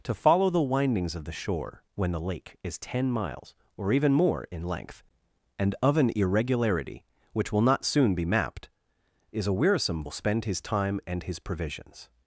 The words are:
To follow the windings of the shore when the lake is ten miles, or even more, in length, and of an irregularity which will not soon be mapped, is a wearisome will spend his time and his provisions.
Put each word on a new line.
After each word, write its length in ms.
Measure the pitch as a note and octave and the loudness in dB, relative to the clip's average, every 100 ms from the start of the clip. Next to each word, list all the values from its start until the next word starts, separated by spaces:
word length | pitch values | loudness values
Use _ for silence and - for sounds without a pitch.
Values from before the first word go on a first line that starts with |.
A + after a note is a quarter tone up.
To 100 | - | -6
follow 360 | G#2+ D#3 F3 F#3+ | 2 4 4 4
the 120 | F3 | 2
windings 540 | C3+ C3 C#3 A2 F2 | 2 2 2 2 0
of 100 | E2+ | -4
the 60 | D2 | -6
shore 520 | D#2 - E2+ A1 - _ | -6 -4 -2 -4 -10 _
when 160 | - F2+ | -2 -2
the 80 | E2+ | 0
lake 380 | F2 F2 - - | -4 -6 -10 -10
is 160 | F2 - | -10 -10
ten 320 | - B2+ C3 | -6 -2 0
miles, 420 | A#2+ F2 B1 - _ _ - | 0 -4 -6 -16 _ _ -4
or 140 | G2 | 0
even 200 | C3 C#3+ | 2 4
more, 340 | C#3 F3 D2+ - | 4 4 0 -4
in 120 | D#2+ | -6
length, 400 | E2+ F2 - - _ _ _ _ _ - | -4 -4 -6 -16 _ _ _ _ _ 0
and 160 | G2 - | 0 2
of 140 | C3+ D3 | 2 4
an 140 | B2 | 2
irregularity 880 | G#2 F#2+ G2+ B2 B2 A2+ F2 C2+ A1 _ _ _ | 2 2 2 2 0 2 0 -4 -12 _ _ _
which 180 | A2 G2+ | -4 0
will 100 | G#2 | 2
not 240 | A#2+ C3+ | 4 2
soon 300 | - D3 A#2+ | 2 2 4
be 100 | F2 | 2
mapped, 440 | E2 G#2+ C#2+ - - _ _ _ _ _ _ | 2 0 -2 -8 -20 _ _ _ _ _ _
is 160 | A2 G2+ | -4 -2
a 60 | |
wearisome 500 | F#2+ E3 G3+ - E2 | 0 2 0 -2 -4
will 80 | D2+ | -6
spend 340 | - G#2 A2 | -4 -2 -2
his 160 | A2 F2+ | -2 -6
time 380 | - G#2+ G2 G2+ | -2 -2 0 -4
and 180 | - F2+ | -4 -6
his 160 | F2+ F2 | -6 -8
provisions. 720 | - E2 D#2+ - - - - _ | -6 -4 -4 -8 -14 -20 -20 _